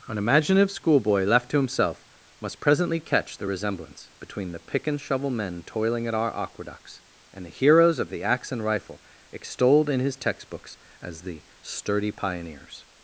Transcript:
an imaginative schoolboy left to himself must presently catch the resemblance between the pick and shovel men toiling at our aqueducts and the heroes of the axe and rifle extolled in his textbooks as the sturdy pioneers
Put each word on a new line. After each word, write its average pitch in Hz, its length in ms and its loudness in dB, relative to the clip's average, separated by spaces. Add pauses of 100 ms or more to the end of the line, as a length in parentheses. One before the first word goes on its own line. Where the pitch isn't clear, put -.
an 107 100 -4
imaginative 156 540 4
schoolboy 107 520 4
left 110 280 2
to 151 60 2
himself 117 480 0 (340)
must 104 200 -8
presently 160 400 2
catch - 380 -2
the 101 100 -6
resemblance 92 760 -6
between 90 340 -8
the 82 60 -10
pick - 280 -4
and 147 120 -2
shovel 139 300 -4
men 95 360 -4
toiling 117 420 -2
at 113 60 -2
our 113 220 -2
aqueducts - 640 -10 (320)
and 92 120 -12
the 85 40 -14
heroes 156 500 4
of 95 100 -4
the 87 140 -8
axe 120 280 -2
and 117 120 -4
rifle 107 380 -4 (300)
extolled 143 580 2
in 131 100 0
his 131 160 -2
textbooks - 640 -8 (240)
as 85 220 -12
the 82 200 -10 (180)
sturdy 104 500 -2
pioneers 85 760 -8 (180)